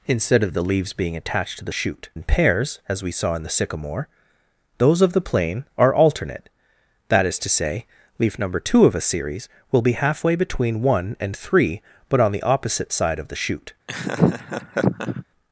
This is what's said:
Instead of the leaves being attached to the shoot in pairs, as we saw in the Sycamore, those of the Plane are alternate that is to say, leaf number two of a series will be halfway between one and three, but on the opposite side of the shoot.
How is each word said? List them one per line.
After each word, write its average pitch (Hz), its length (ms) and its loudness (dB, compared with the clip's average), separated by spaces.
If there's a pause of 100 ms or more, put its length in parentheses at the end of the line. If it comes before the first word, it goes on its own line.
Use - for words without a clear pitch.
Instead 120 340 2
of 95 120 -2
the 87 100 0
leaves 95 300 0
being 85 220 -4
attached - 440 -6
to 101 60 -14
the - 80 -6
shoot - 420 -6
in 82 100 -12
pairs, 131 640 2
as 95 120 -4
we 92 120 -6
saw 87 220 -2
in 80 80 -6
the 78 60 -10
Sycamore, 80 600 -6 (680)
those 160 240 4
of 180 120 4
the 185 80 2
Plane 98 440 -2 (120)
are 127 160 4
alternate 143 560 2 (580)
that 98 180 4
is 87 140 -2
to - 100 -8
say, 82 360 -4 (340)
leaf 117 200 0
number 92 220 -2
two 240 240 6
of 101 100 4
a 82 60 -2
series 76 480 -6 (240)
will 127 80 4
be 120 120 2
halfway 151 440 -2
between 117 440 -2
one 107 380 0
and 101 160 -6
three, 104 460 0 (280)
but 131 120 2
on 107 100 4
the 101 120 -6
opposite - 500 -2
side 80 260 -2
of 73 80 -10
the - 80 -12
shoot. - 380 -6 (1800)